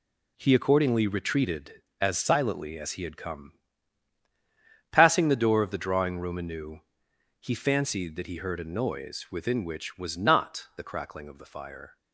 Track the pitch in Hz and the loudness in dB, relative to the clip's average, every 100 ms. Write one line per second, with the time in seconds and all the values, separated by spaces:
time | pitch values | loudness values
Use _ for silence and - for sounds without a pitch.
0 | _ _ _ _ 139 127 - 143 143 117 | _ _ _ _ 4 4 6 4 6 2
1 | 107 95 - 139 110 78 71 - _ _ | 2 0 -2 0 0 -4 -8 -20 _ _
2 | 98 90 - 147 123 85 78 80 73 - | -2 0 2 2 2 -4 -8 -8 -8 -8
3 | 85 76 87 73 71 _ _ _ _ _ | -8 -8 -10 -10 -14 _ _ _ _ _
4 | _ _ _ _ _ _ _ _ _ - | _ _ _ _ _ _ _ _ _ 8
5 | 160 - 160 131 113 110 101 95 95 92 | 8 8 2 4 4 4 2 -2 0 0
6 | 92 90 90 90 85 82 78 78 _ _ | 0 -2 -4 -4 -6 -8 -10 -12 _ _
7 | _ _ _ _ - 113 - 139 139 101 | _ _ _ _ -6 -2 0 0 0 -4
8 | 87 80 90 85 92 85 80 92 123 69 | -6 -6 -8 -6 -4 -6 -6 -4 -4 -4
9 | 71 - - 90 117 123 85 78 - - | -10 -12 -8 -6 -2 -2 -4 -8 -10 -8
10 | 87 82 107 160 - - - - - 82 | -8 -2 4 4 2 -14 -16 -14 -8 -8
11 | 71 80 73 69 71 71 69 67 69 _ | -8 -12 -14 -16 -16 -14 -12 -14 -18 _
12 | _ | _